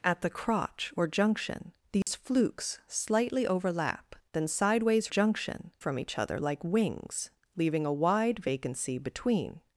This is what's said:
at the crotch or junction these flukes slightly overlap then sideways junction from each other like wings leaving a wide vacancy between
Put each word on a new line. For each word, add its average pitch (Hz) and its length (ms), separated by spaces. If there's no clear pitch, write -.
at 175 180
the 175 100
crotch - 640
or 170 100
junction - 640
these - 240
flukes - 720
slightly 240 580
overlap 180 720
then 156 140
sideways 220 640
junction - 720
from 135 180
each - 220
other - 220
like 147 240
wings 170 680
leaving 160 300
a 147 60
wide 208 480
vacancy 131 580
between 156 640